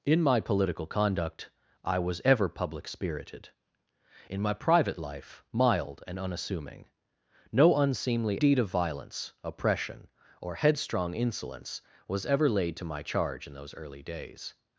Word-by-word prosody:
In 155 +3 +5
my 130 -5 +5
political 95 -7 0
conduct 90 -5 -1 0.3
I 90 0 0
was 90 -1 -3
ever 120 -8 +6
public - - -6
spirited, - - -7 0.8
in 95 +1 -4
my 105 0 +1
private 165 - +3
life 70 -4 -10
mild 105 - +2
and 90 +1 -7
unassuming; 90 -4 -5 0.7
no 145 +9 +8
unseemly 120 -6 +1
deed 140 +1 +5
of 120 -5 +3
violence, 85 -5 -3
oppression, - - -2 0.3
or 90 -1 -6
headstrong 145 - +2
insolence 120 -1 -4 0.3
was 100 +1 -3
ever 140 +1 +4
laid 90 -6 0
to - - -7
my 75 -3 -6
charge - - -2
in 70 - -14
those 70 0 -12
early 70 -3 -12
days. 85 +4 -9
95 Hz, 140 wpm, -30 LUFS, 85-120 Hz, 0.8 s, no